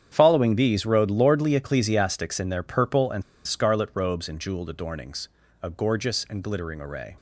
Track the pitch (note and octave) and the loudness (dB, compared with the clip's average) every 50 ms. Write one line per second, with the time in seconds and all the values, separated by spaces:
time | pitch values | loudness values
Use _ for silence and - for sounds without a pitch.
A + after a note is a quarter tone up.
0 | _ _ - - D3+ D#3+ E3+ D3 A#2+ A#2 G#2+ G#2 C3+ B2+ G#2+ G2 - A2+ A2+ G#2+ | _ _ 4 6 6 6 6 6 4 2 4 4 2 2 2 0 0 2 4 4
1 | G#2+ G2+ G2+ G#2+ B2 C#3+ D3+ D3 D3+ D3+ C#3+ C#3 C#3 - C#3+ B2+ G#2+ G#2+ G#2+ G#2 | 4 2 2 4 4 4 4 4 2 0 0 0 0 0 0 0 2 2 2 2
2 | G2 F#2 - - E2+ D#2+ - - F#2+ F#2 F#2 F2+ F2+ - - B2+ B2 - - C#3 | 2 0 -2 -6 -8 -8 -6 -4 -4 -2 -4 -4 -6 -2 0 0 0 2 2 0
3 | C3 A#2+ - G2+ - _ _ _ _ - - - A#2+ G#2+ A2 G#2+ G#2+ - - G2 | 0 0 -2 -6 -8 _ _ _ _ -10 -4 0 2 2 2 2 0 -2 -2 -2
4 | F#2 F#2 F2+ E2+ E2+ - D#2 D#2 - G2 F#2+ F2 F2 E2 D#2 - F2 E2 E2 D2+ | 0 0 0 -2 -4 -8 -8 -8 -6 -6 -4 -4 -6 -8 -8 -8 -8 -8 -8 -8
5 | B1 C2+ - - - - _ _ _ _ _ _ - F2+ E2+ - G#2+ G#2+ A2 G#2+ | -10 -10 -12 -12 -12 -12 _ _ _ _ _ _ -10 -10 -4 -2 0 0 0 0
6 | - B2+ G#2 - - - A2 G2+ F2+ G#2+ G#2 F#2 E2+ E2 D#2 D2+ C#2+ C#2+ C#2+ C2+ | 0 -2 -4 -4 -6 -6 -8 -8 -6 -4 -6 -4 -6 -8 -8 -10 -10 -10 -10 -10
7 | A#1 - F#2 - | -10 -12 -14 -18